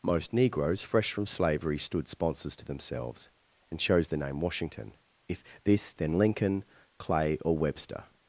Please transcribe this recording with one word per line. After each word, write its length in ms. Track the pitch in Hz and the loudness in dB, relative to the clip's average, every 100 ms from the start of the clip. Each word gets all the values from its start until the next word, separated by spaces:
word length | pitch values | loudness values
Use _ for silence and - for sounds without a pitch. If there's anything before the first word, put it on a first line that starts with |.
Most 300 | 92 85 - | 2 0 0
Negroes, 480 | 113 127 78 73 92 | 2 2 2 0 -2
fresh 320 | - 113 - | 2 2 2
from 140 | - 101 | -4 -4
slavery, 500 | - 85 76 78 73 | 0 2 2 0 -2
stood 300 | - 87 65 | -2 -2 -4
sponsors 480 | - 85 73 73 | -2 -2 -2 -6
to 100 | - | -6
themselves, 640 | - 69 - 64 60 55 - _ _ _ _ | -6 -6 -4 -4 -6 -10 -18 _ _ _ _
and 100 | 80 | -4
chose 280 | - 90 80 | 4 4 4
the 100 | 76 | -2
name 240 | 69 71 | -4 -2
Washington; 520 | 87 - 82 - 53 - _ _ - | -4 -2 -6 -8 -14 -18 _ _ -10
if 160 | 87 - - | -10 -10 -4
this, 280 | - 104 - | 4 4 4
then 260 | - 78 85 | 0 0 4
Lincoln, 460 | 107 104 101 98 - - _ _ | 4 4 0 0 -6 -20 _ _
Clay 400 | - 80 78 78 | -2 2 2 0
or 160 | 80 80 | 0 2
Webster. 480 | 76 - - 50 - _ | 0 -2 -8 -10 -14 _